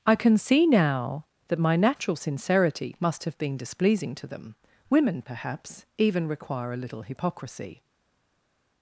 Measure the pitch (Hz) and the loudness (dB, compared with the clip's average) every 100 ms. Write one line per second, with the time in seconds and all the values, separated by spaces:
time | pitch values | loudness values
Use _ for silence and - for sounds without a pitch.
0 | - 220 233 220 - 277 339 226 151 135 | 4 4 6 4 4 4 6 6 4 0
1 | 120 139 - _ _ 165 165 165 214 285 | -4 -8 -12 _ _ 0 2 4 2 2
2 | - 160 - 139 - 190 175 - 127 - | -4 -4 -6 -6 0 2 2 0 -10 -4
3 | 170 - 170 - 143 135 - - 190 214 | -4 -2 -8 -6 -6 -6 -10 0 0 2
4 | 147 - 123 - 113 - _ _ _ 285 | -2 -10 -12 -14 -16 -20 _ _ _ 2
5 | 262 165 - 120 131 131 - - _ - | 2 -2 -8 -10 -8 -8 -12 -20 _ 0
6 | 220 180 160 151 - 131 120 123 127 110 | 0 2 -2 -6 -6 -6 -6 -8 -8 -10
7 | 107 131 175 - 123 - 95 - _ _ | -12 -4 -6 -6 -14 -12 -14 -14 _ _
8 | _ _ _ _ _ _ _ _ | _ _ _ _ _ _ _ _